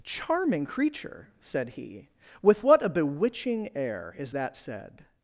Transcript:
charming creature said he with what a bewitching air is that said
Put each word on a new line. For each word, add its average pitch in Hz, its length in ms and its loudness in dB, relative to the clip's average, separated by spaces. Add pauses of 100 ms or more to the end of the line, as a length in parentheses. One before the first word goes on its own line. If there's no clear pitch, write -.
charming 320 600 0
creature - 640 -4 (120)
said 127 300 -4
he 104 380 -14 (320)
with 208 240 6
what 294 200 8
a 220 60 2
bewitching 180 880 0
air 104 420 -4
is 135 180 -8
that 135 240 -4
said - 480 -12 (180)